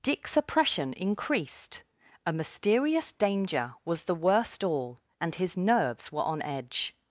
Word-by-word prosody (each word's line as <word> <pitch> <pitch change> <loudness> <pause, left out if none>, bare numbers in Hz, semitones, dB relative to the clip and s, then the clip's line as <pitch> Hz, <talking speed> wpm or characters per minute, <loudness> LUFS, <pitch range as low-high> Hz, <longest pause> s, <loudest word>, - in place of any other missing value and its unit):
Dick's 280 +3 0
oppression 285 - +3
increased. 210 - -2 0.4
A 170 - +1
mysterious 235 - +2
danger 190 - 0
was 170 0 -2
the 180 - +1
worst 195 +6 +2
all, 130 -9 -2 0.2
and 165 -2 -2
his 185 -1 -2
nerves 185 - +2
were 150 - -1
on 160 -1 -2
edge. 135 -4 -3
180 Hz, 135 wpm, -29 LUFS, 150-225 Hz, 0.4 s, oppression